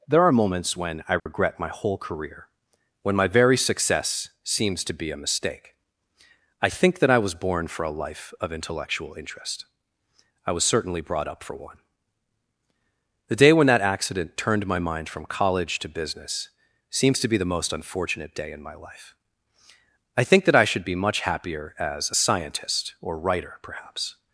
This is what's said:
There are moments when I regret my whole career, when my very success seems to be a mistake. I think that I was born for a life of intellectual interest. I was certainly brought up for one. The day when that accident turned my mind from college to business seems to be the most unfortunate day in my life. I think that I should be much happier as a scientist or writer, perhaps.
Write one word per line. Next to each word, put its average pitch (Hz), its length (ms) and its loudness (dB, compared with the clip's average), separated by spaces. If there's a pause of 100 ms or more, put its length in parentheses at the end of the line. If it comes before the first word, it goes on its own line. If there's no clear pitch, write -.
There 156 160 6
are 180 80 6
moments 98 440 2
when 85 320 -6
I 92 60 2
regret 85 460 -2
my 82 100 -4
whole 98 280 -4
career, - 500 -10 (560)
when 98 120 0
my 95 120 4
very 123 300 6
success - 720 -2 (140)
seems 98 420 -2
to - 80 -6
be 78 180 -6
a 71 60 -8
mistake. - 580 -6 (880)
I 98 80 2
think 180 300 2
that 131 120 4
I 123 60 6
was 101 160 0
born 85 340 -2
for - 180 -6
a 78 60 -4
life 78 500 -10
of 82 100 -4
intellectual 78 640 -8
interest. - 520 -12 (800)
I - 60 -2
was 87 120 0
certainly 90 380 0
brought 78 260 -4
up - 160 -12
for - 120 -12
one. 69 220 -16 (1500)
The - 80 -2
day 139 180 10
when 156 140 6
that 120 140 6
accident 98 560 -2
turned 104 280 0
my 92 140 -2
mind 80 280 -4
from 78 180 -12
college 92 540 0
to 82 100 -10
business 78 600 -8 (400)
seems 135 320 2
to 131 60 0
be 110 100 2
the 95 80 0
most 87 260 -2
unfortunate 82 640 -6
day 76 160 -8
in 76 100 -14
my 76 140 -14
life. - 380 -20 (1040)
I 123 60 2
think 190 220 6
that 160 100 6
I 117 100 10
should 101 180 -2
be 90 120 -4
much 101 260 0
happier 80 580 -4
as 73 320 -4
a - 40 -6
scientist - 840 -2
or 82 200 -8
writer, 85 420 -2
perhaps. - 540 -12 (180)